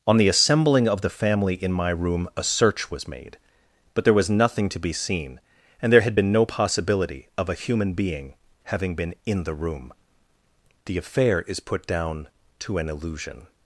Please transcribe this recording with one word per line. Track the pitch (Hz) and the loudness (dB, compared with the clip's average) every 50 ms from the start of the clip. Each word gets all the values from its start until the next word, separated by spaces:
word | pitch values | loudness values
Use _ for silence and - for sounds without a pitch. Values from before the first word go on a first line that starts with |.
| _ | _
On | - 110 | 4 4
the | 113 104 | 6 4
assembling | 95 - - - - 147 156 156 151 139 131 120 | 4 4 4 2 4 4 4 4 4 4 4 4
of | 110 104 98 | 2 0 0
the | 92 104 | -2 -6
family | - - 113 104 104 101 101 95 92 | -4 -2 0 0 2 2 0 0 -2
in | 90 95 92 | -2 -2 -2
my | 92 90 87 87 | -2 0 0 -2
room, | 87 82 87 87 87 85 87 - _ | -2 0 0 -2 0 -2 -4 -4 _
a | - - | -6 -4
search | - - - 117 107 - - - - | -4 2 4 4 4 2 0 -10 -10
was | - 67 - | -10 -12 -10
made; | - 69 62 - - - _ _ _ _ _ _ _ _ _ _ _ _ | -12 -12 -14 -14 -18 -20 _ _ _ _ _ _ _ _ _ _ _ _
but | - - | 2 4
there | 117 107 | 6 6
was | 104 92 107 | 6 4 4
nothing | 107 104 117 117 - - 104 92 | 4 4 2 2 2 -2 -2 -2
to | - 87 | -4 -4
be | 85 87 80 | -4 -4 -4
seen, | - - - 98 85 73 65 64 - _ _ _ _ _ _ _ _ | -4 -4 -4 -4 -4 -4 -8 -14 -18 _ _ _ _ _ _ _ _
and | - 117 117 | 2 6 6
there | 117 | 6
had | 101 117 104 | 6 6 2
been | 104 98 98 | 2 2 4
no | 104 110 113 | 4 4 2
possibility | - - - 107 98 - - 87 101 104 95 90 - 71 65 - _ _ | 2 0 -2 -2 0 0 -2 0 0 0 0 0 -4 -6 -14 -16 _ _
of | - 92 92 | -6 -4 -4
a | 87 | -6
human | - - - 120 110 104 98 90 | -6 -4 -2 -2 0 0 -2 -2
being | 92 101 92 80 71 69 67 - _ _ _ _ _ _ | -2 -4 -4 -4 -6 -10 -14 -18 _ _ _ _ _ _
having | - 110 95 95 92 87 | -6 -4 -4 -4 -4 -4
been | 80 85 85 87 _ _ | -4 -6 -6 -8 _ _
in | 113 104 95 82 | -4 -2 -2 -2
the | 85 80 | -4 -6
room; | 73 82 82 78 67 62 67 - _ _ _ _ _ _ _ _ _ _ _ _ _ _ _ _ _ _ | -4 -4 -6 -6 -6 -12 -16 -20 _ _ _ _ _ _ _ _ _ _ _ _ _ _ _ _ _ _
the | - 95 | -6 -6
affair | 87 - - - 139 131 120 98 85 | -6 -6 -4 0 2 2 2 2 0
is | - - 92 - | -2 -4 -10 -10
put | _ - 98 95 _ | _ -6 -6 -6 _
down | - 90 85 82 80 78 78 76 - _ _ _ _ _ _ | -4 -4 -4 -4 -4 -6 -8 -12 -14 _ _ _ _ _ _
to | - - 101 | -10 -6 -4
an | 87 80 80 | -4 -4 -4
illusion. | 78 73 76 85 78 73 - 73 - - - _ _ _ _ | -6 -8 -8 -10 -10 -10 -12 -14 -14 -18 -20 _ _ _ _